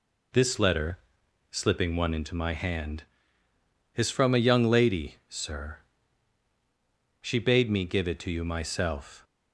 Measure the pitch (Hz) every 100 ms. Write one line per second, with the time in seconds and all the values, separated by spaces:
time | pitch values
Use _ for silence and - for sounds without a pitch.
0 | _ _ _ 127 127 - 98 78 78 92
1 | _ _ _ _ _ - 110 92 87 85
2 | 85 80 80 87 82 82 92 82 76 78
3 | - _ _ _ _ _ _ _ _ -
4 | 113 - 131 127 117 123 117 117 120 90
5 | 69 - _ - - 73 73 - _ _
6 | _ _ _ _ _ _ _ _ _ _
7 | _ _ - 123 107 123 113 104 87 98
8 | 90 82 92 85 82 82 82 - 85 73
9 | - - _ _ _